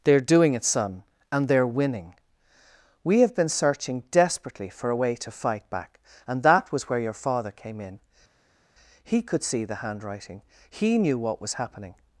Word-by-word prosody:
"They're 145 -2 +7
doing 160 +1 +5
it, 115 - -5
son. 95 -3 0 0.3
And 140 0 0
they're 130 -2 +4
winning. 120 -9 -3 0.9
We 200 +9 +4
have 245 -4 +5
been 170 -3 +1
searching 145 -5 -1
desperately 140 - +1
for 120 - -6
a 120 - 0
way 120 -1 0
to 115 - -10
fight 110 -1 -5
back, - - -9 0.3
and 125 +1 -5
that 160 +4 +6
was 140 -3 -4
where 125 -2 0
your 115 -2 -4
father 120 -2 -3
came 110 +1 -14
in. 95 -1 -13 1.0
He 230 +1 0
could 165 -7 -3
see 120 -4 -2
the 105 0 -8
handwriting, 105 -3 -10 0.3
he 225 +2 +1
knew 155 - +2
what 115 -2 -4
was - - -4
happening. - - -9
125 Hz, 175 wpm, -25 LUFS, 110-145 Hz, 1.0 s, They're